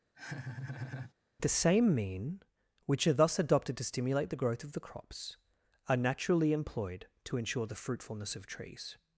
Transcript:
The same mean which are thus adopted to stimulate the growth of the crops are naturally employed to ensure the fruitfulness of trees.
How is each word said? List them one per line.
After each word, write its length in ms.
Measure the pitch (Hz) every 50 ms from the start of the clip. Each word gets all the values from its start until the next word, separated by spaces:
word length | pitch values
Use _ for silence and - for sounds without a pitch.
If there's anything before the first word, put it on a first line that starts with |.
| _ _ _ - - - 143 123 - 131 120 123 135 - 131 107 127 - - 131 127 - _ _ _ _ _ _
The 80 | - 143
same 460 | - - - 165 180 220 240 220 160
mean 480 | 117 101 95 92 92 104 143 190 196 - _ _ _ _ _ _ _ _
which 220 | - 143 135 -
are 60 | 170
thus 260 | 139 123 156 165 - -
adopted 380 | 170 - 156 139 - - 131
to 80 | - 120
stimulate 440 | - - 131 123 127 135 139 160 180
the 80 | -
growth 280 | 131 139 120 117 - -
of 80 | 147
the 80 | - -
crops 560 | - - - - - _ - - - - - _ _ _ _ _ _ _ _ _ _
are 80 | - 135
naturally 580 | 123 123 123 135 - - - 180 170 160 151
employed 540 | 151 151 147 - - - 104 90 90 90 - _ _ _ _
to 120 | - -
ensure 280 | 120 117 - - 123 113
the 100 | 101 104
fruitfulness 600 | - - - 123 113 - - 113 107 104 101 -
of 100 | 104 95
trees. 520 | - - - - 95 92 - - - - _ _ _ _